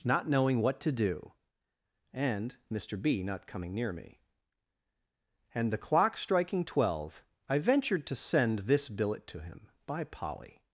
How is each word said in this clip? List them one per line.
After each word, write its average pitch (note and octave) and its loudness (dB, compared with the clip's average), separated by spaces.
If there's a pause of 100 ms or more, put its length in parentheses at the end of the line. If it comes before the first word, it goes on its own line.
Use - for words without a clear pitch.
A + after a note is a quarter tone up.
Not B2+ 2
knowing C3 4
what B2 2
to D#3 0
do, G#2 0 (760)
and B2 -2 (140)
Mister G#2+ -4
B A2 0
not F#2+ -6
coming F2+ -6
near A2+ -2
me, D#2 -12 (1300)
and A#2 0
the G#2+ -2
clock G3+ 2
striking F3+ 0
twelve, E2+ -2 (240)
I C#3 2
ventured G#3 2
to C#3+ -4
send A#2 2
this B2 2
billet G#2 -2
to - -10
him, E2+ -12 (140)
by D#3 -4
Polly. - -8 (120)